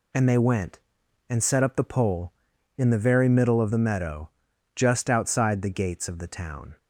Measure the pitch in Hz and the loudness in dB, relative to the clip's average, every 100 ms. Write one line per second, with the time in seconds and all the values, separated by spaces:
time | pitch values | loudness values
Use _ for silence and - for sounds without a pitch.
0 | _ 135 127 123 120 117 87 - _ _ | _ 0 2 4 2 2 -4 -12 _ _
1 | _ _ _ 120 - 135 131 - 127 131 | _ _ _ -4 0 0 0 0 -2 0
2 | 110 87 87 _ _ _ _ - 123 113 | 0 -2 -8 _ _ _ _ -2 0 2
3 | 117 127 127 123 120 117 107 113 113 98 | 2 4 4 4 4 2 2 0 0 -2
4 | 85 76 76 _ _ _ _ - 127 123 | -4 -8 -14 _ _ _ _ -2 0 0
5 | - 117 98 - 110 104 101 92 95 87 | 0 -2 0 -2 -2 -2 -4 -4 -6 -6
6 | - 85 87 - 82 73 65 76 | -10 -10 -12 -12 -12 -12 -16 -20